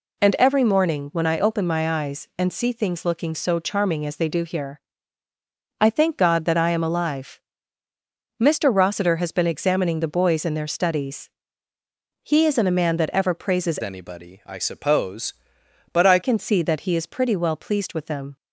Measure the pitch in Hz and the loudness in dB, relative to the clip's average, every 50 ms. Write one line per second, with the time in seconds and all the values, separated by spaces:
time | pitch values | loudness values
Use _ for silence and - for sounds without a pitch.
0 | _ _ _ _ 202 202 202 - 254 269 269 277 254 220 196 190 190 170 156 143 | _ _ _ _ 2 2 4 4 2 4 4 4 2 4 4 2 2 2 0 -2
1 | 143 143 - 170 165 160 160 - - 220 - 214 185 170 165 160 160 160 160 156 | -6 -6 -4 -2 0 0 0 2 0 0 0 0 -2 0 0 0 0 0 -2 -2
2 | 151 143 139 - - _ _ - 185 185 - - 240 247 233 _ 214 185 175 165 | -2 -4 -6 -10 -14 _ _ -2 -2 -2 -2 -2 -2 -2 -2 _ -4 -4 -4 -2
3 | - 175 170 - - 160 160 - - 185 170 170 - - - 202 208 190 160 151 | -2 -4 -2 -2 -4 -6 -6 -4 -2 -2 -2 -2 -2 -4 -2 -2 0 0 -2 -2
4 | 151 147 143 _ 165 156 160 170 170 160 - 156 139 139 139 _ _ _ _ _ | -4 -6 -2 _ -2 0 0 -2 -4 -2 -6 -6 -6 -6 -10 _ _ _ _ _
5 | _ _ _ _ _ _ _ _ _ _ _ _ _ _ _ _ 208 220 - - | _ _ _ _ _ _ _ _ _ _ _ _ _ _ _ _ 2 2 4 2
6 | 311 330 311 - 196 170 170 165 160 170 165 170 165 170 170 165 165 160 170 175 | 0 0 2 2 2 2 4 2 0 0 0 2 2 2 0 0 0 -2 -2 -2
7 | 175 160 143 135 135 - - _ _ _ _ _ _ _ _ _ _ _ _ _ | -2 -2 -4 -6 -8 -12 -18 _ _ _ _ _ _ _ _ _ _ _ _ _
8 | _ _ _ _ _ _ _ _ 220 277 311 - - 277 208 190 185 196 208 - | _ _ _ _ _ _ _ _ 2 2 2 4 2 2 4 4 2 2 2 0
9 | 185 175 165 160 180 170 - 180 170 170 165 - - 190 185 190 185 170 165 160 | 0 0 2 0 -2 -2 0 0 0 0 -2 0 0 0 0 2 0 0 0 -2
10 | 160 151 - 175 185 180 165 156 - 170 151 151 151 151 - - 185 170 156 147 | -2 -2 0 0 2 2 0 0 -2 -2 -2 -2 -4 -6 -4 -4 -4 -2 -2 -2
11 | 139 139 143 - - _ _ _ _ _ _ _ _ _ _ _ _ _ _ _ | -4 -4 -10 -12 -18 _ _ _ _ _ _ _ _ _ _ _ _ _ _ _
12 | _ _ _ _ _ - 294 311 320 311 269 240 202 185 180 180 175 170 165 160 | _ _ _ _ _ 2 2 4 4 4 2 2 2 2 2 2 2 2 2 0
13 | 160 - - 190 190 185 170 _ - - 185 180 170 175 151 143 113 101 95 92 | 0 0 0 -2 0 0 -4 _ -2 -2 -2 0 0 -2 -4 -4 -6 -8 -8 -10
14 | 87 92 87 87 90 87 92 98 _ - 95 95 - - 98 _ - 143 151 139 | -12 -12 -12 -12 -14 -18 -20 -20 _ -14 -10 -8 -8 -8 -8 _ 0 0 2 2
15 | 104 92 95 113 - - _ _ _ _ _ _ _ _ _ _ _ _ _ 170 | 0 -4 -8 -10 -10 -12 _ _ _ _ _ _ _ _ _ _ _ _ _ 2
16 | 180 190 180 180 - 269 233 208 - - 214 180 165 170 156 147 - 190 170 165 | 4 4 4 4 4 0 0 0 0 0 0 0 2 0 -2 -2 0 -2 -2 -2
17 | - _ - - 254 254 214 170 170 165 160 - - - 208 208 196 - - 160 | -2 _ -4 -4 0 0 0 0 0 -2 -2 -4 -4 -4 -2 -2 -2 -4 -6 -8
18 | - - 156 143 135 139 139 _ _ _ | -6 -4 -6 -6 -6 -10 -12 _ _ _